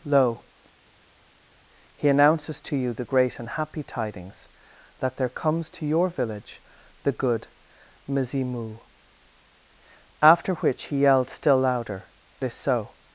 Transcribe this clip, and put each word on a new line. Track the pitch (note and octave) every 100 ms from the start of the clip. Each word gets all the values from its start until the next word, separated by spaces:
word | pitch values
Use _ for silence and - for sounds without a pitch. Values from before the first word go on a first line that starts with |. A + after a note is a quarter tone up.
Lo, | D3 C#3+ B2+ A#2 - _ _ _ _ _ _ _ _ _ _ _ _ _ -
he | - D3
announces | C#3 D3 D#3+ - D3+
to | - C#3
you | B2
the | A#2+
great | A#2+ C3+ B2+ -
and | A#2
happy | - D#3 E3
tidings | - - A2 G2 F2+ - - _ - - - _
that | C3 -
there | B2+
comes | - D#3+ E3 D#3+
to | - D3
your | D#3 F3+
village | D#3+ A#2 G#2 - - _ - - _
the | C#3+
'Good | B2+ C3 A2+ - _ _ - - _ -
Mzimu.'" | C#3 B2+ C#3 B2+ B2 A2+ A2 _ _ _ _ _ _ _ _ _ - _ - _ _
After | D3+ E3+ -
which | F3 D#3 -
he | - C#3+
yelled | C#3 C3+ B2+
still | - D3+ C3
louder: | C3 B2 A#2 F#2+ - _ _ _
"Is | B2+
so! | - D3 A#2+ G#2+ - _